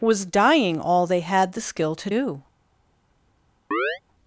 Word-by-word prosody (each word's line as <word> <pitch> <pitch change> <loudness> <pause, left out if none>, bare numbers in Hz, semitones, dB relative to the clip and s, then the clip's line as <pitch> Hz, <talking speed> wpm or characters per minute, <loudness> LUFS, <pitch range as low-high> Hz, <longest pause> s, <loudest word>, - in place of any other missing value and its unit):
Was 225 -3 +2
dying 200 - +3
all 175 +3 +1
they 180 0 +1
had 190 +1 0
the 225 - -6
skill 160 -7 -4
to 200 +4 -8
do? 210 - -3
190 Hz, 125 wpm, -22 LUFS, 175-215 Hz, -, dying